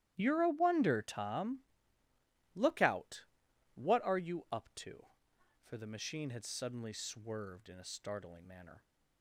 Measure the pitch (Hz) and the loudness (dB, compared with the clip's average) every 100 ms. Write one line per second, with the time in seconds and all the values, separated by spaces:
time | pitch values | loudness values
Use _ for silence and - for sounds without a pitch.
0 | _ - 220 320 339 302 349 339 190 113 | _ 0 2 6 4 6 6 6 6 4
1 | - - 104 123 208 262 _ _ _ _ | 0 -4 -2 0 -2 -4 _ _ _ _
2 | _ _ _ _ _ 175 269 - 156 95 | _ _ _ _ _ 2 2 6 4 4
3 | - - - _ _ _ _ - 139 233 | -6 -16 -18 _ _ _ _ -6 4 4
4 | 208 190 170 175 - 113 - - - - | 4 0 0 -6 -4 -6 -6 -12 -12 -14
5 | - _ _ _ _ _ _ 117 107 107 | -18 _ _ _ _ _ _ -10 -8 -6
6 | - 156 151 120 - - 123 123 113 104 | -6 -4 -4 -6 -6 -4 -4 -4 -6 -6
7 | - 110 110 107 101 90 - 90 90 - | -8 -8 -6 -6 -6 -10 -14 -14 -10 -8
8 | - 104 90 85 90 92 85 76 _ _ | -4 -6 -6 -16 -16 -16 -16 -18 _ _
9 | _ _ | _ _